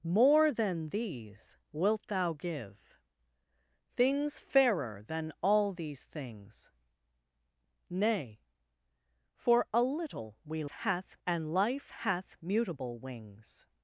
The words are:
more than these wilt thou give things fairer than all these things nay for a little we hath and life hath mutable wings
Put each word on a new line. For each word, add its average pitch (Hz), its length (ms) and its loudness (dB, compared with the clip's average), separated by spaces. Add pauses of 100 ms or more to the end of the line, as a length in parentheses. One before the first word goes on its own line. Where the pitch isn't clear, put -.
more 277 480 6
than 185 360 -2
these 147 680 -6 (140)
wilt 196 360 0
thou 185 260 0
give 139 640 -8 (920)
things 277 480 0
fairer 156 680 2
than 160 240 -4 (120)
all 202 300 4
these 156 300 -6
things 110 680 -12 (1160)
nay 180 520 0 (960)
for 240 360 2
a 240 120 4
little 254 600 -4
we 156 260 -2
hath - 560 -4
and 165 260 0
life 226 380 0
hath - 500 -4
mutable 165 580 -2
wings 113 680 -12 (180)